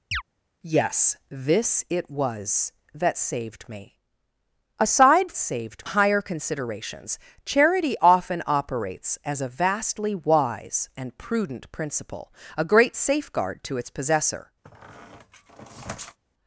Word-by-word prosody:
Yes, - - +2
this 150 - +1
it 175 0 -3
was 125 -8 -1 0.2
that - - -1
saved 115 0 -5
me. 105 -4 -15 0.8
Aside 285 - +6
saved 110 -3 -5
higher 205 0 +3
considerations, 150 - -6 0.3
charity 305 -1 +3
often 180 0 +5
operates 130 -9 -3
as 145 -1 -5
a 135 - -4
vastly 200 - -1
wise 150 - 0
and 130 -2 -11
prudent 215 - -5
principle, 155 -3 -7 0.2
a 155 - 0
great 225 +7 +5
safeguard 285 +1 -2
to 135 - -5
its 120 - -7
possessor. 155 +2 -1
155 Hz, 100 wpm, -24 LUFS, 130-210 Hz, 0.8 s, Aside